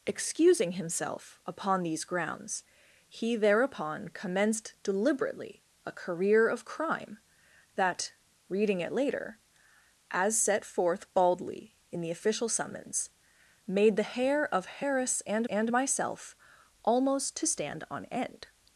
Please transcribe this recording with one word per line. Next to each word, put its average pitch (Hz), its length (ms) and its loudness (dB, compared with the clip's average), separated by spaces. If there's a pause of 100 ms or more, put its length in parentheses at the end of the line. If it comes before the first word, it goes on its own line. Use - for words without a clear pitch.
Excusing 220 640 4
himself 165 720 -6
upon 190 380 0
these 160 220 -2
grounds, - 580 -4 (440)
he 233 280 -4
thereupon 202 720 2
commenced 208 720 -2
deliberately 202 840 -2 (220)
a - 60 -8
career 202 580 2
of 240 160 -4
crime - 540 -6 (560)
that, 185 380 0 (360)
reading 196 300 2
it 170 120 -4
later, - 480 -2 (680)
as 202 300 2
set - 260 2
forth 180 480 0
baldly 180 640 2 (140)
in 175 100 -6
the 165 80 -4
official 220 400 -2
summons, - 600 -4 (560)
made 202 300 4
the 208 60 2
hair 269 500 0
of 185 120 0
Harris 262 560 -2
and 220 280 -2
and 220 280 0
myself - 640 -2 (480)
almost 269 540 2
to - 100 -2
stand 156 420 -4
on 123 160 -8
end. - 420 -8 (280)